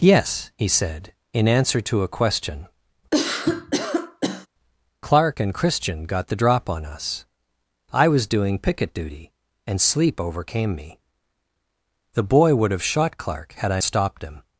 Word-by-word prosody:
"Yes," 195 +2 +5
he 105 - -1
said, 90 -2 0 0.2
in 110 -2 +2
answer 125 +1 +4
to 110 -1 -1
a 95 - -1
question, 75 -2 -2 2.3
"Clark 150 -1 +3
and 100 -3 -2
Christian 95 - -1
got 90 0 -3
the 100 - -3
drop 120 +2 +2
on 80 -5 -5
us. 75 -1 -6 0.7
I - - +6
was 140 -8 +3
doing 100 -2 0
picket - - -2
duty 80 +1 -10 0.3
and 95 -1 -4
sleep 155 - +4
overcame 90 +5 -4
me. 75 0 -14 1.2
The 115 - +1
boy 145 +7 +6
would 110 -3 +2
have 95 -3 -3
shot 155 - +1
Clark - - -8
had 100 - -2
I 95 0 0
stopped 100 0 0
him." 75 -2 -13
100 Hz, 145 wpm, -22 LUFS, 85-125 Hz, 2.3 s, I